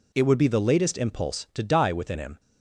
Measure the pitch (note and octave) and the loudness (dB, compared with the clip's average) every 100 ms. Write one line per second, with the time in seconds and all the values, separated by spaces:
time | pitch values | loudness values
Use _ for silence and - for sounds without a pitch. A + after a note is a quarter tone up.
0 | _ C3+ C3+ C3 C#3+ A2 G#2 D#3+ F3+ - | _ 0 2 4 4 2 2 2 0 -2
1 | A#2+ - D2+ - - - G#2+ D#3+ A2+ F2 | -4 -2 -6 -6 -10 -10 0 0 2 -2
2 | F2 D#2+ C#2 D2 _ _ | -6 -8 -8 -14 _ _